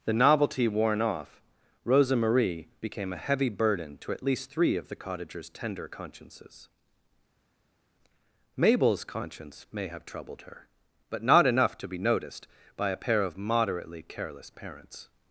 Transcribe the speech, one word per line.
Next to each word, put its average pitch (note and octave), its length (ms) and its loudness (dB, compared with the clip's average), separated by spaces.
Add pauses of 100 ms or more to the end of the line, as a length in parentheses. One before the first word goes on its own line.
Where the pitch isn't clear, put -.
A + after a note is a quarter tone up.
The A2 80 2
novelty C3+ 540 4
worn G#2+ 320 2
off, F#2 420 -2 (440)
Rosa C3 300 4
Marie A2+ 540 2 (100)
became G2+ 320 -4
a F2+ 120 -8
heavy C3+ 260 0
burden F#2+ 480 0
to - 160 -6
at - 100 -8
least C3 260 -2
three D#3 280 2
of D#2+ 140 -6
the G#2 60 -6
Cottagers' F2 540 -8
tender F2+ 380 -8
consciences. - 840 -14 (1900)
Mabel's C#3+ 480 4
conscience - 680 -10
may G2+ 160 -4
have E2 180 -10
troubled - 380 -10
her, - 240 -18 (420)
but G#2+ 140 -6
not C#3+ 240 6
enough A#2+ 320 2
to F#2+ 100 -10
be F2 100 -6
noticed F#2 500 0 (280)
by G2+ 140 0
a F#2 60 -2
pair A2 260 2
of F2 140 -2
moderately F#2+ 680 -2
careless D2+ 480 -10
parents. - 580 -14 (220)